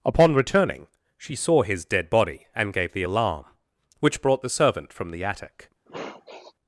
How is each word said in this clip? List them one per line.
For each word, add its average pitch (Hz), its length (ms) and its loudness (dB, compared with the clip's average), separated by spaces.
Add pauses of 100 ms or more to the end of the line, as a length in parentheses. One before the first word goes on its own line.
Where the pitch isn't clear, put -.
Upon 160 300 4
returning 135 540 0 (300)
she - 180 -12
saw 156 260 2
his 98 240 -2
dead 92 240 -2
body - 460 0
and 104 180 -2
gave 90 200 -4
the 95 100 -4
alarm 90 440 -2 (540)
which - 220 0
brought 135 200 2
the 123 80 -8
servant 123 440 0
from 87 160 -10
the 85 160 -8
attic. - 440 -10 (1000)